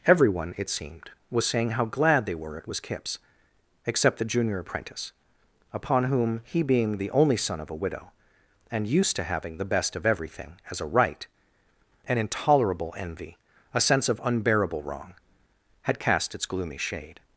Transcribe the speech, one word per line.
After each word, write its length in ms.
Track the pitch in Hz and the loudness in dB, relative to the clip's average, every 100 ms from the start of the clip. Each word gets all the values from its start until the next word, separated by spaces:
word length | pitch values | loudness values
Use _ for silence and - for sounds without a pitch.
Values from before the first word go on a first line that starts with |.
| - | 6
Everyone, 480 | 175 120 90 82 92 | 8 6 4 -4 -6
it 100 | 98 | -6
seemed, 440 | - 76 82 - - _ | -6 -8 -14 -20 -20 _
was 160 | 117 | -2
saying 260 | - 120 117 | 0 0 0
how 140 | 113 | 0
glad 400 | 113 127 156 147 | -2 2 4 4
they 80 | 101 | 2
were 240 | 82 78 78 | -6 -6 -8
it 100 | - | -8
was 140 | 101 | -10
Kipps, 380 | - 104 - - _ _ _ _ _ _ - | -6 -8 -6 -12 _ _ _ _ _ _ -4
except 320 | - 135 - | 4 2 4
the 60 | |
junior 360 | 113 120 113 98 | -2 0 0 -2
apprentice, 520 | 85 - - - - _ _ _ _ _ _ | -4 -8 -8 -12 -14 _ _ _ _ _ _
upon 320 | 107 - 131 127 | -10 0 2 2
whom 340 | 135 113 117 - | 2 2 -2 -2
he 160 | 170 | -2
being 340 | 143 127 110 101 | 2 2 2 -2
the 140 | 101 | 0
only 260 | 131 151 113 | 4 4 2
son 240 | - 85 | -2 -6
of 100 | 76 | -6
a 60 | 80 | -4
widow 360 | 92 - - _ _ _ _ _ _ | -4 -4 -12 _ _ _ _ _ _
and 160 | 113 107 | -4 2
used 300 | 120 - - | 2 2 -2
to 60 | |
having 340 | 85 82 82 80 | -2 -4 -4 -6
the 80 | 98 | -2
best 320 | 98 - 90 | 0 0 -2
of 80 | 107 | 0
everything 480 | 110 78 - 71 85 - | 0 -4 -10 -16 -18 -12
as 100 | - | -8
a 60 | 78 | 0
right 400 | 98 101 71 - _ _ _ _ _ _ _ - | 2 2 -2 -18 _ _ _ _ _ _ _ -2
an 100 | 123 | 0
intolerable 760 | 107 - - 143 110 85 85 101 | 0 -2 4 6 4 0 -6 -6
envy, 380 | 90 80 85 - _ _ _ | -10 -8 -12 -14 _ _ _
a 60 | 120 | -2
sense 280 | - 135 127 | 2 2 2
of 140 | 110 | -2
unbearable 580 | 123 120 107 107 92 80 | 0 0 2 2 2 -2
wrong, 320 | 71 71 85 92 _ _ _ _ _ _ | -6 -8 -12 -20 _ _ _ _ _ _
had 180 | - - | -4 -2
cast 340 | - 87 - | 2 0 0
its 120 | - | -8
gloomy 340 | - 92 85 71 | -6 -4 -4 -6
shade. 420 | - 85 73 - _ | -8 -8 -12 -20 _